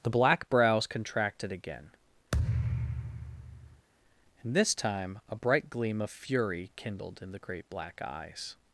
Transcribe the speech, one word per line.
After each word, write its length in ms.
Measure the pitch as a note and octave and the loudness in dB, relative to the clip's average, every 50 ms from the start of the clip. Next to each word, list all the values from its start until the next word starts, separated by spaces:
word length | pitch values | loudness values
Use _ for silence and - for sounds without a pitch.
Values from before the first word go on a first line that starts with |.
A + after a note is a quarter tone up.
| - | -2
The 60 | |
black 400 | A#2+ A2 A#2 B2 C#3 D#3+ - - | 2 4 6 6 6 6 4 2
brows 400 | _ C3+ B2 A#2 A2+ A2 A2 A2 | _ 6 8 8 8 6 4 2
contracted 640 | - - A#2 G#2+ - - A2+ G#2+ G#2 - - - F#2+ | 0 -4 -6 -6 -2 0 0 0 0 -2 -6 -8 -6
again, 380 | F#2+ F2+ - - D2+ A#1+ D2 D#2+ - _ _ _ _ _ _ _ - - - - - - - - - - - - - - - - - - - - - - - - - - - - - - _ _ _ _ _ _ _ _ _ _ _ _ | -6 -8 -8 -10 -10 -10 -12 -18 -20 _ _ _ _ _ _ _ 0 2 2 2 2 2 0 0 0 -2 -2 -4 -4 -6 -6 -8 -10 -10 -12 -12 -14 -14 -16 -16 -18 -18 -20 -20 -20 -20 _ _ _ _ _ _ _ _ _ _ _ _
and 120 | - A2+ B2+ | -6 0 2
this 200 | F#3 G#3+ - - | 4 4 4 2
time 460 | - - A2 G2+ G2 F#2+ F#2 F#2+ A2 _ - | 0 0 -2 -2 -2 -4 -6 -8 -10 _ -10
a 80 | A2 | -10
bright 340 | A2 - B2 C3+ D3+ - D3+ | -2 2 4 4 4 2 -2
gleam 320 | - A#2+ A#2 A2 A2 G#2+ | -4 -2 0 0 0 -2
of 80 | G#2 G#2 | -2 -4
fury 600 | - - - - C3 B2+ A2+ G2+ F2 F2 F#2 F#2 _ | -6 -12 -4 0 0 2 2 0 -2 -4 -6 -10 _
kindled 480 | - - A#2 G2+ F#2+ G2+ F#2 - - | -8 -8 -6 -6 -6 -8 -10 -10 -12
in 80 | G2 F#2+ | -12 -12
the 80 | F#2+ G2 | -12 -10
great 320 | - - F#2 F2 - _ | -8 -8 -8 -8 -8 _
black 320 | F#2+ F#2 D#2+ F2 - - | -8 -8 -8 -8 -10 -10
eyes. 540 | - - C#2 D#2+ D#2 E2 - - - - - _ _ _ | -8 -8 -8 -8 -10 -10 -12 -12 -12 -12 -14 _ _ _